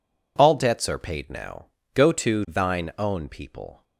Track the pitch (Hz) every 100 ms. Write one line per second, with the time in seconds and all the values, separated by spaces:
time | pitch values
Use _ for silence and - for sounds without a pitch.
0 | _ _ _ - 147 143 127 113 - 71
1 | - 78 - 62 50 50 - _ _ -
2 | 151 165 120 107 101 85 92 90 82 -
3 | 104 95 71 - 69 57 50 50 _